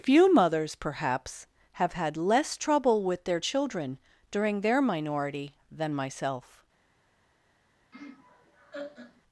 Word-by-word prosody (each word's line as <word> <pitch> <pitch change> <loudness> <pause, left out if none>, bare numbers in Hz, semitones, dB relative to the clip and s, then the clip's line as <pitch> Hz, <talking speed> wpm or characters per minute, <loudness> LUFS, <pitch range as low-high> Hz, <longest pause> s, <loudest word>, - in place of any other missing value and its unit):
Few 340 +8 +8
mothers, 160 - +4
perhaps, 130 -4 -5 0.3
have 175 -1 -1
had 160 -3 -4
less 220 - +2
trouble 260 -8 +3
with 180 -1 -3
their 175 -2 0
children 170 - -3 0.3
during 205 0 -1
their 235 +6 +3
minority 145 - -3
than 155 -1 -5
myself. 135 -1 -6
170 Hz, 95 wpm, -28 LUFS, 145-220 Hz, 0.3 s, Few